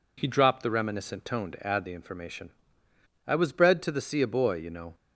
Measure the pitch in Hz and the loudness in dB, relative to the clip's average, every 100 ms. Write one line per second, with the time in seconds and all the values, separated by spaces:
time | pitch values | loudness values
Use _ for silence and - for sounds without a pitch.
0 | _ - 143 131 131 - 120 110 110 104 | _ -4 0 6 4 4 -2 0 -2 -4
1 | - 98 - 120 92 - 101 101 92 87 | -6 -10 -6 -6 -6 -8 -2 -2 -2 -12
2 | - 90 85 - 85 _ _ _ _ _ | -12 -12 -10 -12 -16 _ _ _ _ _
3 | _ _ - 151 165 - 175 185 - 143 | _ _ -2 0 0 6 6 6 0 -6
4 | - 151 123 120 120 87 82 85 85 - | -4 -2 0 2 0 0 -6 -10 -12 -16
5 | _ | _